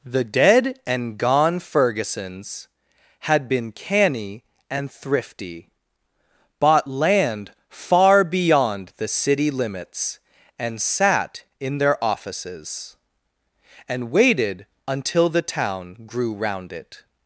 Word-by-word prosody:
The 130 0 -2
dead 250 - +4
and 120 -3 -3
gone 145 +9 +3
Fergusons 110 - -3 0.5
had 150 -5 +1
been 120 -4 -2
canny 125 - 0 0.3
and 140 0 -5
thrifty, 100 -12 -6 0.9
bought 150 -1 +5
land 135 - 0 0.2
far 195 +2 +5
beyond 145 - +1
the 110 - -4
city 145 +1 +1
limits 110 -10 -5 0.4
and 115 -2 -6
sat 195 - +1 0.2
in 135 +1 -5
their 140 0 +2
offices 80 -4 -6 0.9
and 125 -2 -5
waited 105 - +3 0.2
until 140 +6 +1
the 170 +1 +1
town 95 +2 -6
grew 115 -1 -4
round 100 -4 -6
it. - - -14
130 Hz, 105 wpm, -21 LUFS, 105-155 Hz, 0.9 s, bought